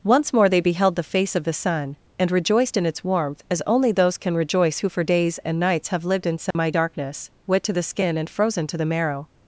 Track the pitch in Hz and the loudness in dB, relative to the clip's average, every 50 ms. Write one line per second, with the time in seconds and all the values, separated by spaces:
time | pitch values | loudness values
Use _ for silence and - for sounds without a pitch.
0 | - 196 240 294 302 - - 233 208 190 185 180 170 180 170 170 196 190 170 170 | 4 4 4 4 4 2 4 4 4 6 4 4 2 2 2 4 2 2 2 0
1 | 160 - - 190 196 190 - 180 151 165 160 - - 185 170 156 143 139 147 _ | -6 -2 0 0 0 0 -2 -2 -2 -2 -4 -2 -2 -2 -2 -2 -4 -6 -10 _
2 | _ _ _ - 185 170 180 185 165 - 208 233 254 247 - 214 175 165 - - | _ _ _ -2 0 2 2 0 2 2 2 2 2 2 0 0 0 0 -2 -4
3 | - 185 190 175 156 143 147 - - _ 185 175 - - 226 262 269 240 196 190 | -4 -2 0 0 0 -2 -6 -10 -6 _ -4 -4 0 0 2 2 2 2 4 4
4 | 180 180 185 - - 185 170 165 165 147 - 185 180 160 151 - - 185 - 185 | 2 2 2 -2 -4 -2 0 0 0 0 2 2 2 2 0 -2 -4 -4 -2 -2
5 | 165 156 180 175 170 170 170 - _ 165 165 165 175 185 185 156 - - 190 170 | 0 2 2 2 2 0 -2 -4 _ -4 -2 0 0 0 0 -2 -2 -4 -4 -4
6 | 165 175 190 190 - 175 165 165 - - - 170 165 160 156 170 165 165 _ 170 | -2 -2 -2 0 0 -2 -4 -2 -6 -4 -2 -2 -2 0 0 0 -2 -2 _ -8
7 | 143 135 - - - - _ _ _ - 185 190 - - 185 180 170 - - - | -8 -8 -8 -12 -16 -18 _ _ _ -2 -2 0 0 -2 -2 -2 -4 -4 -4 -2
8 | 196 175 160 160 160 - - - 208 226 214 180 156 147 - 160 160 156 165 165 | -2 -2 0 -2 -4 -6 -2 -2 -2 0 0 -4 -4 -4 -4 -4 -2 -2 0 -2
9 | 165 156 143 139 151 _ _ _ _ | -2 -2 -4 -6 -10 _ _ _ _